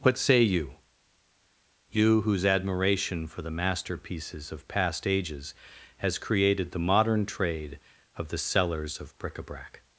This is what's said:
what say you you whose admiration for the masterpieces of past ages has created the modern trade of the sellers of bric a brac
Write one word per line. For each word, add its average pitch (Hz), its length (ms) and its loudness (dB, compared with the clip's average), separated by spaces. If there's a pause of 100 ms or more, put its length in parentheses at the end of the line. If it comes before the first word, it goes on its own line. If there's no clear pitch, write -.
what - 160 6
say 127 240 6
you 90 360 2 (1120)
you 110 300 4
whose 101 260 0
admiration 95 800 0
for - 140 -10
the 80 80 -6
masterpieces 82 1000 -6
of 76 200 -10
past 90 360 -2
ages 87 480 -2 (440)
has 92 200 -4
created 98 540 2
the 87 80 -4
modern 104 460 2
trade 78 540 -4 (360)
of 85 140 -8
the 85 80 -4
sellers 80 640 0
of 76 160 -14
bric - 200 -8
a - 40 -8
brac 69 400 -14 (160)